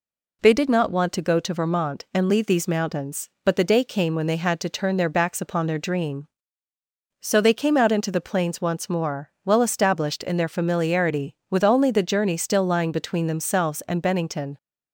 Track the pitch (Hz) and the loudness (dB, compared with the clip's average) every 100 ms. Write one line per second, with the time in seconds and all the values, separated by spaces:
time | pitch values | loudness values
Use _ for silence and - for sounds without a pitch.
0 | _ _ _ _ 220 233 285 233 233 180 | _ _ _ _ 4 6 4 2 2 0
1 | 175 - 165 170 165 170 165 175 156 143 | -2 -2 0 0 0 -4 0 0 -2 -6
2 | - 190 185 214 214 180 170 165 160 147 | -6 -2 2 2 2 0 0 -2 -2 -4
3 | 139 143 - _ - - 175 220 262 208 | -8 -10 -14 _ -2 0 2 2 2 -2
4 | 165 160 156 165 175 170 180 - 196 190 | 0 0 -2 0 -2 -2 -4 -4 -2 0
5 | 170 170 175 - - 170 160 156 180 180 | 0 0 -2 -4 -4 -2 -2 -2 -2 -2
6 | 156 139 147 _ _ _ _ _ _ _ | -2 -6 -12 _ _ _ _ _ _ _
7 | _ _ - 214 214 226 294 294 226 214 | _ _ 0 4 4 2 2 4 4 2
8 | 208 180 - 190 175 - 170 170 - 175 | 0 -4 -2 -2 -2 -2 -4 -4 -4 -4
9 | 160 143 147 _ 190 220 233 - 190 165 | -2 -6 -10 _ 0 2 2 2 0 2
10 | 151 - - 175 165 - 170 175 165 180 | -2 -4 -4 -2 -2 -2 0 0 0 2
11 | 170 147 135 _ _ 185 202 254 269 214 | 0 -2 -6 _ _ 2 4 4 4 2
12 | 180 202 208 170 - 196 185 175 165 160 | 0 0 0 -2 0 0 2 0 0 -4
13 | - 170 160 160 - 190 165 151 - 175 | -4 -2 -2 -2 -2 0 -2 -6 -4 -2
14 | 185 185 165 - 139 143 _ _ _ | 0 -2 -2 -6 -8 -10 _ _ _